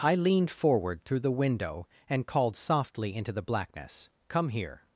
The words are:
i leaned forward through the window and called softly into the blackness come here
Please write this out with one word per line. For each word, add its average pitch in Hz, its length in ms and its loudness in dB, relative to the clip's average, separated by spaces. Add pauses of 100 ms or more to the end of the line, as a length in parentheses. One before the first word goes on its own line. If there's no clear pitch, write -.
i 156 120 6
leaned 180 340 4
forward 90 560 2
through 135 140 -2
the 127 180 0
window 101 500 -2 (220)
and 131 160 -2
called 123 300 0
softly 120 580 -2
into 107 180 -4
the 98 120 -4
blackness 87 640 -6 (200)
come 170 200 0
here 101 320 -6 (140)